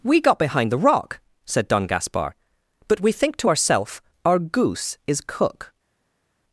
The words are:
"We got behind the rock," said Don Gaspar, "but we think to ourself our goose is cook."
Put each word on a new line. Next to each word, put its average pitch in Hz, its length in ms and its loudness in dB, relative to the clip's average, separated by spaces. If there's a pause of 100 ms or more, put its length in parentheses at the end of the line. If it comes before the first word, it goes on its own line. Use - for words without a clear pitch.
"We 294 160 2
got 285 200 2
behind 120 340 0
the 123 60 0
rock," 240 420 0 (240)
said - 240 -2
Don 101 180 2
Gaspar, 87 480 -4 (540)
"but 208 140 0
we 214 100 2
think 294 260 -2
to 196 140 0
ourself 117 540 0 (240)
our 180 120 4
goose 160 600 -2 (100)
is 143 180 -2
cook." - 480 -4 (800)